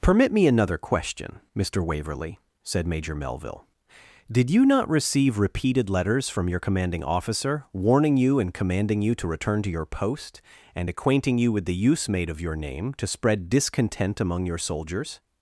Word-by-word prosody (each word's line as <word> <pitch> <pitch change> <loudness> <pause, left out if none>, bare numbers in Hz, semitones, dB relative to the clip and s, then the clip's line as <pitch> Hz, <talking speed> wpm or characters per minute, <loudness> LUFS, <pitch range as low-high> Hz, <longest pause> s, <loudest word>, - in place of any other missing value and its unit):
'Permit 230 +9 +6
me 210 -5 +6
another 105 - +3
question, - - -4
Mister 100 -1 -2
Waverley,' 75 -2 -6 0.2
said 85 -1 -3
Major 80 -1 -4
Melville. 65 -4 -9 0.6
'Did 125 +2 +3
you 235 - +6
not 270 -3 +5
receive 140 -5 +3
repeated 120 +3 0
letters 105 +9 +1
from 90 -3 -2
your 90 0 -2
commanding 90 -3 -2
officer, 130 - -2
warning 135 +10 +4
you 130 +1 +4
and 90 -6 -2
commanding 100 +2 -1
you 115 +3 +2
to 90 - -6
return 105 +7 -2
to 100 - -4
your 80 -2 -4
post, - - -6 0.3
and 90 0 -5
acquainting 135 +5 +1
you 120 -1 +3
with 100 -5 -2
the 90 - -2
use 125 - +2
made 90 -4 -1
of 80 -1 -9
your 85 -2 -5
name 80 - -7
to - - -5
spread 105 -7 0
discontent 115 -7 0
among 90 0 -2
your 85 -1 -4
soldiers?' 80 0 -5
100 Hz, 175 wpm, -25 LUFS, 85-130 Hz, 0.6 s, Permit